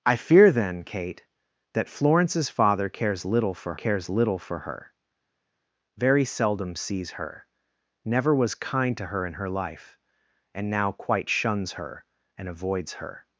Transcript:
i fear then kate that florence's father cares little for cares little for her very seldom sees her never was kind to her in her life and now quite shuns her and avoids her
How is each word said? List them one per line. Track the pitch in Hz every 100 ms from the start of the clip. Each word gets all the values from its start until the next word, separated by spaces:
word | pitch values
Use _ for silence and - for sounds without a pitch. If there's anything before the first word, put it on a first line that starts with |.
i | 123
fear | 123 - 170 208
then | 120 98 90
kate | 85 101 90 - _ _ _ _ _
that | 113 -
florence's | - 147 165 175 170 143
father | - 107 98 98
cares | - 110 95
little | 92 117 107
for | 87 87
cares | 82 113 101 87
little | 101 113 92
for | - 85
her | 80 64 - _ _ _ _ _ _ _ _ _ _ -
very | 127 143
seldom | 135 - 110 101 90
sees | 87 - 98 90
her | - 78 - _ _ _ _ _ _
never | 113 120 135
was | 139 117
kind | - - 135 127 117
to | 90
her | 98
in | 90
her | 80 98
life | 95 87 80 - _ _ _ _ _ _
and | 95 104
now | 104 101
quite | - - 104 -
shuns | - 117 104 92
her | - 76 - _ _ _ -
and | 92
avoids | 82 95 95 80
her | - 82 50 _